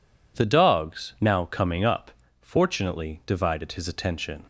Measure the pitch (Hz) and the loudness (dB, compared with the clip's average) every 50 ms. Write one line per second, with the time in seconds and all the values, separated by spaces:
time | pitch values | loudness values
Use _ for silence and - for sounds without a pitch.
0 | _ _ _ _ _ _ _ - 117 104 143 156 185 175 110 82 80 80 - - | _ _ _ _ _ _ _ -2 0 4 6 6 6 6 4 2 0 -6 -10 -14
1 | - - - _ 107 107 101 90 87 - - - 101 87 85 87 101 117 98 - | -16 -16 -6 _ 2 4 4 2 0 -4 -2 -2 0 0 0 0 0 0 0 -2
2 | - - - _ _ _ _ _ _ - - 160 180 180 - - 101 90 - 82 | -6 -14 -20 _ _ _ _ _ _ -2 2 2 2 2 0 -4 -4 -4 -4 -6
3 | 80 80 78 - _ - 101 87 95 85 80 78 80 - - - 85 87 - - | -8 -8 -10 -12 _ -4 -2 0 0 -2 -2 -4 -6 -10 -10 -10 -8 -8 -8 -4
4 | - 92 85 80 - - 76 76 - | -4 -4 -4 -4 -8 -10 -10 -12 -14